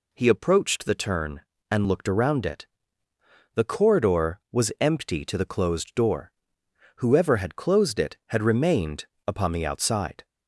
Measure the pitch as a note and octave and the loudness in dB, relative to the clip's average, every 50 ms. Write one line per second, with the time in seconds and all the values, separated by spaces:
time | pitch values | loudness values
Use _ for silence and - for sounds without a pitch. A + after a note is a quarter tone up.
0 | _ _ _ - B2 A#2 G#2+ - - - F#3 G3+ E3+ - - - - - G#2 - | _ _ _ 2 4 4 4 4 2 2 2 2 2 0 -6 -4 -2 -4 -4 -2
1 | - G#2+ F#2+ E2 D#2 D2+ D2 C#2+ _ _ _ _ _ _ G#2+ G#2 G#2 G2 F#2 - | -2 -4 -2 -2 -4 -6 -8 -12 _ _ _ _ _ _ -2 0 0 0 -2 -2
2 | - G#2 F#2 G#2 A#2+ C#3+ D#3 C3+ F#2+ E2 D2 - - _ _ _ _ _ _ _ | -2 -2 0 0 0 0 0 -2 -4 -6 -8 -10 -16 _ _ _ _ _ _ _
3 | _ _ _ _ _ _ _ _ _ _ _ A#2 A2+ - - - G3+ A3+ G#3+ E3 | _ _ _ _ _ _ _ _ _ _ _ -4 -2 -2 0 2 2 4 4 4
4 | A#2 G2 F2 E2+ D#2+ D#2+ F2 _ _ _ - A#2+ A#2 G#2+ - _ C3 D3+ D#3+ D3 | 4 2 2 2 0 -2 -4 _ _ _ -2 -2 -2 -2 -2 _ 0 0 0 -2
5 | - - F2+ D2+ C#2+ - - F2+ F#2+ _ - - F#2 F2 E2+ D#2+ - - _ - | -4 -6 -6 -6 -6 -6 -4 -4 -4 _ -2 -2 0 0 0 -2 -6 -6 _ 0
6 | A#2 A2 F2+ C#2+ - - _ _ _ _ _ _ _ _ _ _ _ - _ - | 0 2 0 -2 -6 -16 _ _ _ _ _ _ _ _ _ _ _ -20 _ -4
7 | B2 A#2+ B2+ D#3+ F3+ D#3 B2+ G2+ F#2+ E2 - - - F3 F#3+ G#3+ G#3 C#3 G#2+ - | 2 4 4 4 4 2 2 0 0 -6 -10 -6 -2 2 2 2 2 2 0 -4
8 | D#2 C#2+ - _ _ _ - A2 G#2+ A#2 A2+ A#2+ D3 F3 E3+ A2+ E2 D2+ D2+ D2+ | -4 -4 -4 _ _ _ -4 0 2 2 2 2 2 2 0 0 -2 -4 -6 -10
9 | - _ _ _ _ - G2+ - G2 E2+ E2 E2+ D#2+ D2+ C#2+ - - - A#2 G#2 | -14 _ _ _ _ -8 -4 -2 -2 -2 -2 -2 -4 -4 -4 -4 -2 -2 -2 -2
10 | F#2 - - - - _ _ _ _ | -2 -6 -8 -14 -20 _ _ _ _